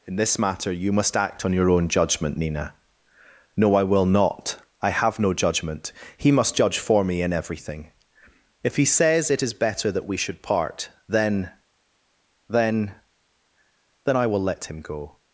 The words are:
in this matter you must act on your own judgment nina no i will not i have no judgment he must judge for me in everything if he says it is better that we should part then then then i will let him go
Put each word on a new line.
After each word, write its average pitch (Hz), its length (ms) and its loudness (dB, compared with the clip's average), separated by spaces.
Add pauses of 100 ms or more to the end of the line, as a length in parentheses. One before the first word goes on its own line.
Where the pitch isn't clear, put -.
in 92 80 -8
this 110 240 0
matter 98 320 -2
you 92 200 -2
must 101 240 0
act 101 300 -2
on 92 100 2
your 92 160 4
own 87 180 4
judgment 78 500 0
nina 76 400 -6 (800)
no 104 180 4
i 98 80 4
will 98 220 4
not 95 560 0 (200)
i 101 100 0
have 110 280 0
no 98 140 2
judgment 80 580 -4 (260)
he 143 140 4
must 135 240 2
judge 110 240 2
for 104 240 2
me 90 180 -2
in 87 100 0
everything 78 600 -8 (720)
if 127 120 -2
he 143 100 2
says 160 460 2
it 135 100 0
is 117 120 -4
better 110 380 -2
that 92 140 -4
we 95 120 -4
should - 240 -8
part - 480 -4 (180)
then 104 440 0 (1000)
then 110 460 0 (1080)
then 131 120 0
i 123 100 2
will 104 140 0
let 95 240 -4
him 80 160 -12
go 76 360 -12 (160)